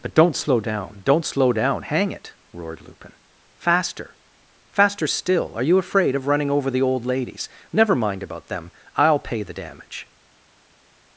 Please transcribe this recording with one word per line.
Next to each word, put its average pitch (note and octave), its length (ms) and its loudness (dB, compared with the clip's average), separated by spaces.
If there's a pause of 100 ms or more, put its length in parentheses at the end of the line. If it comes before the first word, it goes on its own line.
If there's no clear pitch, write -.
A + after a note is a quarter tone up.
"But - 140 -8
don't D#3+ 200 6
slow C3 240 2
down, G2+ 440 -6
don't D3+ 220 2
slow C3 280 2
down, G#2+ 300 0
hang F3 280 -2
it!" - 220 -14 (200)
roared E2 280 -10
Lupin. - 320 -20 (420)
"Faster!... - 600 -2 (560)
Faster G3+ 360 2
still! C3+ 480 -2
Are A2+ 80 -2
you E3 140 4
afraid F3+ 380 0
of C3+ 120 -2
running C#3+ 220 0
over C#3 220 0
the B2+ 100 2
old C3 240 0
ladies? B2+ 440 -4 (240)
Never G#3+ 220 4
mind G2+ 280 -2
about E2 260 -12
them! F2 220 -8 (240)
I'll D3 240 4
pay A2 240 -6
the F2+ 100 -10
damage!" - 580 -14 (1080)